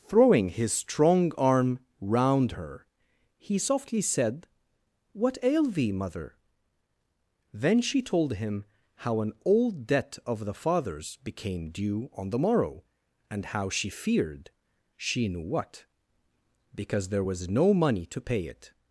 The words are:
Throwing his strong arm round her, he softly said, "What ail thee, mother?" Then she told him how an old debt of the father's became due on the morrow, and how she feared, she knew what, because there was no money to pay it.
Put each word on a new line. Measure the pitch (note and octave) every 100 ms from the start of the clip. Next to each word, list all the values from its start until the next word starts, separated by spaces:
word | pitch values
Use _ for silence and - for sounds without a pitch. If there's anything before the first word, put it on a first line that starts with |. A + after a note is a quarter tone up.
Throwing | - G#3 B3+ D3+ F#2
his | F#2+ A2+
strong | - - - D3+ F#3 E3+ -
arm | C3 C3 B2+ B2+ _ _
round | G2 A#2 C3 C3+ B2
her, | F2 D#2 C#2+ _ _ _ _ _ _
he | - G3
softly | - C4+ - A3
said, | - - A#2 C#3+ - _ _ _ _ _ _
"What | G3+ B3 B3+
ail | B3+ D#4
thee, | D4 F3 A#2
mother?" | F#2+ F#2+ F2 D2 _ _ _ _ _ _ _ _ _ _ _ _
Then | G#2 C#3 A#3
she | A#3+ C#4
told | B3+ F3 D3+
him | G2 G#2+ G2+ - _ _ _
how | A#2+ A2+
an | G#2+ -
old | F3+ G#3+ A#3+ F3 A#2
debt | C#3+ - - -
of | A2
the | G2+
father's | G2+ D#3 F3 A2+ D2 D#2 -
became | - - G#2 F2+ D#2+
due | E2+ G2+ G#2 C3
on | - G2
the | A#2+
morrow, | F3+ A#3 F2+ C2+ _ _ _ _ _
and | G#2 F2+
how | G#2+ G2
she | - G2+
feared, | - G#3+ A3+ D#2 D2 - _ _ _ _ _
she | - B2+ A2
knew | F2
what, | E2 D3 - - _ _ _ _ _ _ _ _ _
because | - G2+ G#2+ F#2+
there | G2+
was | F#2+ F2+ F2+
no | G#2+ F#3
money | F#3+ D#3 G2+ E2+
to | -
pay | - A#2 D#2
it. | - - _ _